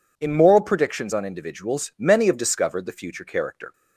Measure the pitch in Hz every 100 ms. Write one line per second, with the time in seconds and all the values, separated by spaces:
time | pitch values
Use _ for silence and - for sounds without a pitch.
0 | _ _ 151 151 170 208 202 185 143 -
1 | 110 104 98 87 80 76 101 143 - _
2 | 139 220 214 120 - - 82 90 90 -
3 | 87 - 92 92 69 _ - _ _